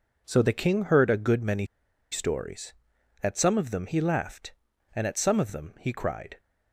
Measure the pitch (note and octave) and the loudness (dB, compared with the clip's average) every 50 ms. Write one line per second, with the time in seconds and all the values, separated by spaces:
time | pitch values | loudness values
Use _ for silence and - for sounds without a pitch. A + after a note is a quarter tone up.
0 | _ _ _ _ _ - - B2+ A#2 A#2+ G#2+ - - F3+ F#3 G#3+ G3+ - E3+ C#3+ | _ _ _ _ _ 2 2 4 4 4 0 2 0 2 2 2 2 4 6 6
1 | C3 A#2 A2+ G#2 G#2+ A#2+ A#2 A#2+ A2+ G#2+ G#2 G2+ G2+ - _ _ _ _ _ _ | 6 6 2 0 2 2 2 2 2 -2 -2 -2 -4 -8 _ _ _ _ _ _
2 | _ _ - - - F2 D#2 C2 G1+ G1+ G1+ - - - _ _ _ _ _ _ | _ _ -10 -4 -2 -2 -2 -2 -6 -10 -12 -14 -16 -18 _ _ _ _ _ _
3 | _ _ _ _ - G2+ - - - F3 G#3+ A3+ E3 A#2+ G#2+ F2+ F#2 - D#3+ D#3+ | _ _ _ _ -4 -4 0 2 2 2 2 2 -2 -2 -4 -6 -4 -2 -2 0
4 | D#3+ E3+ E3+ B2 D#2 - - - - - - _ _ _ _ _ _ _ - A2 | 0 0 0 -2 -4 -6 -12 -18 -20 -20 -20 _ _ _ _ _ _ _ -6 -4
5 | A2 G2+ - - - F#3+ G#3+ A3 C#3+ G2+ G2 D2+ D2+ F2+ - - - B2+ A#2 - | -4 -2 -2 0 0 2 2 2 0 -2 -4 -10 -12 -12 -18 -6 -6 -6 -4 -2
6 | - F2 B1+ A1 A1 - - _ _ _ _ _ _ _ | -4 -4 -4 -4 -12 -16 -18 _ _ _ _ _ _ _